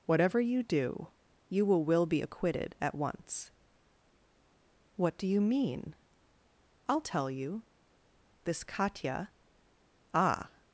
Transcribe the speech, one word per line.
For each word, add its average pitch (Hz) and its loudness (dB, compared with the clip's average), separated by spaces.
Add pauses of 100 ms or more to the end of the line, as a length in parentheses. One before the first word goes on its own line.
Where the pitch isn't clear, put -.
Whatever 175 4
you 240 0
do, 151 -2 (380)
you 196 2
will 185 4
will 165 4
be 160 0
acquitted - -4
at 147 -2
once." - -8 (1400)
"What 175 0
do 190 -4
you 196 2
mean?" 208 -2 (920)
"I'll 302 0
tell 135 -2
you. 135 -6 (800)
This 170 -4
Katya... 190 -4 (840)
Ah! 160 2 (220)